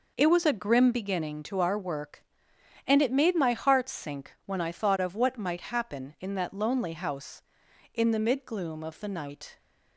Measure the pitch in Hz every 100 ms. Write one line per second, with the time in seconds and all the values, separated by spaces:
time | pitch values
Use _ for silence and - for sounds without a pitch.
0 | _ - 311 339 330 220 202 233 254 233
1 | 196 185 156 151 147 190 175 208 185 151
2 | 147 - _ _ _ _ _ - - 277
3 | 262 262 320 359 254 233 - 269 247 -
4 | 160 143 - _ - 190 165 170 208 190
5 | 185 196 254 247 190 175 - 240 233 139
6 | 135 - 190 196 180 196 214 262 180 160
7 | 175 139 - - _ _ _ _ _ -
8 | 226 220 220 277 - 214 170 156 156 -
9 | 202 190 143 147 - - _ _ _